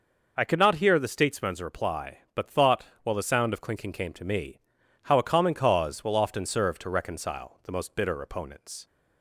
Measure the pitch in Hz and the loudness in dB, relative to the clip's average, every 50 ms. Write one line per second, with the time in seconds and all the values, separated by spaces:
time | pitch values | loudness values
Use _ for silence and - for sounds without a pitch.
0 | _ _ _ _ _ _ _ - 120 - 165 165 190 208 190 151 196 202 185 151 | _ _ _ _ _ _ _ -4 0 0 4 6 6 4 4 4 4 4 4 4
1 | 131 113 - - 151 143 - - - 98 87 82 90 78 - - 113 95 82 76 | 2 -2 2 2 2 2 2 -2 -4 -4 -4 -4 -8 -10 -6 -4 -2 -2 -2 -2
2 | 69 67 73 - _ _ _ - 101 - - 151 139 131 123 - - - _ _ | -6 -10 -14 -18 _ _ _ -8 -8 -2 2 4 6 6 4 2 -2 -20 _ _
3 | _ 113 107 101 95 - 131 123 117 113 107 - - - 110 - - 101 90 - | _ -2 -2 -2 0 0 2 2 2 0 -2 -4 -4 -8 -8 -6 -6 -10 -6 -6
4 | 95 85 - - 92 90 104 98 73 - - _ _ _ _ _ _ _ _ _ | -6 -8 -8 -10 -4 -2 -2 -2 -4 -6 -14 _ _ _ _ _ _ _ _ _
5 | _ - 147 127 - - - 165 180 180 151 - 127 120 98 87 80 76 71 - | _ 2 2 2 2 2 2 2 2 2 0 2 2 4 4 4 2 -2 -6 -8
6 | - 110 104 107 107 - - 107 92 - - 117 104 90 82 - - 92 90 90 | -6 0 2 2 2 2 -2 -6 -6 -4 -2 0 0 0 -2 -4 -8 -2 -2 -2
7 | - - 82 78 - - 73 65 64 62 _ _ _ - 92 90 82 - _ - | -2 -4 -12 -8 -8 -8 -8 -8 -12 -14 _ _ _ -6 -6 -6 -6 -4 _ -2
8 | 104 90 80 71 69 _ - 104 80 67 71 - _ - - - - _ _ _ | -2 -2 -2 -4 -8 _ -8 -10 -10 -10 -14 -18 _ -16 -16 -16 -16 _ _ _
9 | _ _ _ _ | _ _ _ _